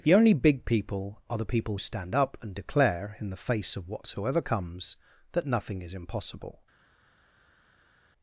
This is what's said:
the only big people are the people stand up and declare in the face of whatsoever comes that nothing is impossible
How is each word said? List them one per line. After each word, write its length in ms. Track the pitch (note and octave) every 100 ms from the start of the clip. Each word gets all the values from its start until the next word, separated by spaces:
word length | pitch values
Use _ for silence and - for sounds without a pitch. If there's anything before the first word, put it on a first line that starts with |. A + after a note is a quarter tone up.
the 120 | D3+
only 180 | G3 A3+
big 320 | D#3 D3+ C#3
people 560 | - A#2 - G2+ G2 G#2 _
are 80 | A#2
the 80 |
people 320 | A2 A#2 - G2+
stand 340 | - G#2+ F2+
up 240 | B2 C3+ -
and 120 | G#2+
declare 640 | F#2+ - D3 B2+ E2+ G#2 G2+
in 100 | G#2
the 120 | F#2
face 320 | - A2+ F#2+
of 140 | G#2 E2+
whatsoever 540 | G#2 - - G#2 D#3
comes 540 | - A2 F2 F2+ - - _ _ _
that 140 | F3 C#3+
nothing 340 | A#2+ - G2
is 140 | F2
impossible 680 | F#2 E2 A2 - - - - _ _ _ _ _ _ _ _ _ _ _ _ _ _ _ _